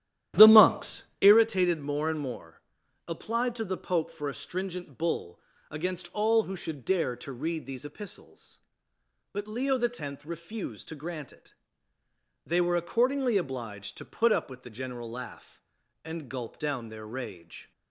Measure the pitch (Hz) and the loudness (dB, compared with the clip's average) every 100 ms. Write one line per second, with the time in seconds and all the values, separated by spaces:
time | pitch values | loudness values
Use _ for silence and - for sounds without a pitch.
0 | _ _ _ 156 220 220 151 101 - - | _ _ _ 8 12 12 10 4 -4 -4
1 | - _ 196 220 220 190 180 160 143 143 | -8 _ 6 6 4 2 0 0 -2 -2
2 | 156 156 139 107 82 - _ _ _ _ | -2 -2 -4 -6 -10 -20 _ _ _ _
3 | - 165 - 226 247 233 196 185 - 175 | -10 -8 -4 -2 -2 -4 -4 -4 0 0
4 | - - 147 131 - 180 190 180 170 120 | 0 -4 -6 -4 -4 -4 -2 -6 -8 -2
5 | 165 127 87 - _ _ _ 156 180 185 | 0 0 -6 -18 _ _ _ -4 -4 -4
6 | - 214 220 226 175 190 - 147 131 185 | -6 -2 2 2 0 -4 -6 -6 -2 0
7 | 139 120 - 123 160 165 127 131 147 - | 0 -4 -8 -4 -4 -4 -6 -8 -10 -10
8 | 202 - 78 80 - - _ _ _ _ | -12 -10 -18 -18 -18 -18 _ _ _ _
9 | _ _ _ 202 208 220 269 262 - - | _ _ _ -8 -6 -2 0 2 0 -2
10 | 143 139 147 165 - 220 156 107 - 151 | -6 -8 -8 -10 -6 -6 -4 -6 -10 -6
11 | 156 165 135 - - _ _ _ _ _ | -6 -6 -10 -14 -20 _ _ _ _ _
12 | _ _ _ _ - 175 175 175 170 226 | _ _ _ _ -2 0 2 0 0 2
13 | 254 277 262 208 139 131 113 104 - - | 2 2 2 2 0 -4 -4 -8 -10 -12
14 | 139 - 226 190 - 127 123 107 131 123 | -14 0 2 2 -2 -12 -10 -8 -6 -6
15 | 117 120 117 85 - - _ _ _ _ | -8 -8 -8 -12 -20 -20 _ _ _ _
16 | 160 165 131 131 117 - 151 131 113 110 | -8 -8 -6 -6 -6 -4 -4 -2 -6 -10
17 | 107 127 117 90 85 - - _ _ | -6 -6 -6 -10 -14 -16 -16 _ _